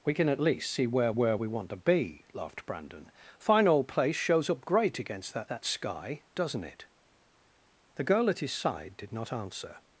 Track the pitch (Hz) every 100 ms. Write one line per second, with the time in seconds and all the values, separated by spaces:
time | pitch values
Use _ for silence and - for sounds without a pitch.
0 | - 151 156 139 156 117 - - 123 127
1 | 117 110 117 107 110 113 92 98 175 180
2 | 98 76 - - 80 - - 87 73 78
3 | - - - - - 214 202 151 131 -
4 | 135 160 - 165 151 156 - 196 220 -
5 | 113 98 - 117 107 120 - - 104 85
6 | 95 151 _ - 165 123 80 - - _
7 | _ _ _ _ _ _ _ _ _ -
8 | 135 208 240 175 139 - 156 85 80 -
9 | 104 113 113 120 95 - 87 78 _ _